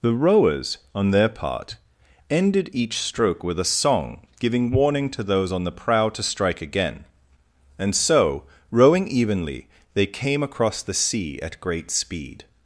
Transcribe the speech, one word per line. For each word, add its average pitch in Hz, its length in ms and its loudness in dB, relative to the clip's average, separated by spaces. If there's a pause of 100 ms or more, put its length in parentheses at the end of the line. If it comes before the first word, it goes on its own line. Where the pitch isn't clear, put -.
The 117 140 2
rowers, 123 640 2 (160)
on 98 160 2
their 104 180 4
part, 67 460 -8 (520)
ended 190 460 2
each 117 240 -2
stroke - 460 0
with 87 160 -2
a 90 120 -2
song, 85 540 -2 (140)
giving 120 320 0
warning 139 400 2
to 131 100 -8
those 95 300 0
on 92 120 -2
the 87 80 -4
prow 110 380 0
to 107 140 -8
strike 92 360 -2
again; 78 460 -4 (720)
and 98 180 -2
so, 92 500 2 (260)
rowing 151 360 6
evenly, 101 600 -2 (260)
they 101 140 2
came 139 340 -4
across 120 400 -2
the 95 140 -8
sea 82 480 -2
at - 180 -10
great 85 300 -6
speed. - 540 -6 (200)